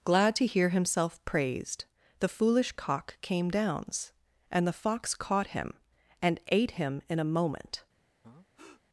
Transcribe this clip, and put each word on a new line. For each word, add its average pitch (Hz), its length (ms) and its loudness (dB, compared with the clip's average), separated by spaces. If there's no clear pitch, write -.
Glad 196 320 4
to 254 120 2
hear 180 220 4
himself 175 560 0
praised, - 600 -2
the 185 80 2
foolish 233 440 2
Cock - 480 -4
came 175 280 -2
downs, 190 640 -4
and 175 160 2
the 175 80 0
Fox - 400 -4
caught - 360 -2
him, - 240 -6
and 170 180 0
ate 220 220 2
him 139 380 -4
in 165 100 0
a 156 60 0
moment. 165 580 -2